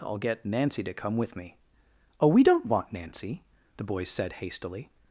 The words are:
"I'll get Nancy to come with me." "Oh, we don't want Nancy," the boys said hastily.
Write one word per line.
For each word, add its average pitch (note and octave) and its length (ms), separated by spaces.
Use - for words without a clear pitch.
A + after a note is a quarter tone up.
"I'll G#2 160
get A2+ 300
Nancy A#2 380
to F#2+ 100
come G#2 240
with A#2 200
me." F2 200
"Oh, D3+ 60
we G3+ 160
don't E4+ 260
want G#2 260
Nancy," F#2+ 500
the G#2+ 80
boys F#2 240
said F#2 240
hastily. F#2 580